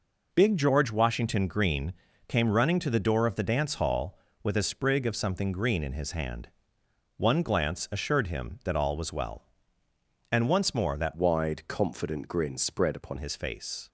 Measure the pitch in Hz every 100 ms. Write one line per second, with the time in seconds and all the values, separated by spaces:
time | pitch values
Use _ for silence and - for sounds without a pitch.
0 | _ _ _ - 214 190 139 139 127 107
1 | 113 117 117 107 92 104 98 71 73 -
2 | _ _ - 120 117 104 139 180 143 113
3 | 101 110 117 101 95 120 151 - 73 62
4 | 71 - _ _ 110 101 - - 131 139
5 | 120 - 98 87 98 90 123 95 71 71
6 | 73 82 67 58 - _ _ _ _ _
7 | _ - 104 151 160 98 73 90 - 104
8 | - 147 95 76 60 - 92 78 71 73
9 | 85 76 58 55 _ _ _ _ _ _
10 | _ _ _ 120 117 185 196 127 85 73
11 | 80 80 87 80 80 76 - - 92 -
12 | 76 76 - 87 76 64 - - 85 69
13 | - 71 71 - 71 52 - - -